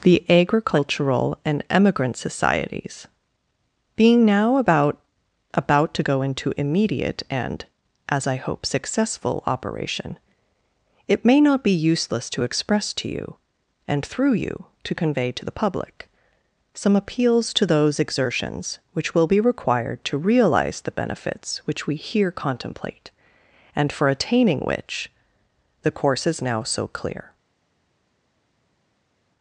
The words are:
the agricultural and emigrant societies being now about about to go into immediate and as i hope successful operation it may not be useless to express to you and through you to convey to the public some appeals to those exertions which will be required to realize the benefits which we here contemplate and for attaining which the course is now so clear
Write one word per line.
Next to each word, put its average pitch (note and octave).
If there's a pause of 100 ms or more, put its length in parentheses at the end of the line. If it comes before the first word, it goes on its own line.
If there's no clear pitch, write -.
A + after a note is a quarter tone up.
the F3+
agricultural D3
and D3
emigrant F#3
societies - (880)
being A#3
now G#3+
about D#3 (560)
about D3
to D3+
go C#3
into C3+
immediate D3+
and - (420)
as C#3
i C3
hope -
successful -
operation - (920)
it -
may C4+
not C#4
be E3+
useless D#3+
to C#3
express -
to -
you - (520)
and C#3+
through C4
you - (180)
to -
convey C3
to -
the -
public - (680)
some G3+
appeals A#3
to G3
those D3+
exertions A#2 (160)
which -
will E3
be F#3+
required B2
to C#3
realize E3
the -
benefits -
which -
we D3
here F#3+
contemplate - (680)
and D3
for C#3+
attaining G#3
which - (680)
the D3+
course -
is D#3+
now A#2+
so G#2+
clear - (2000)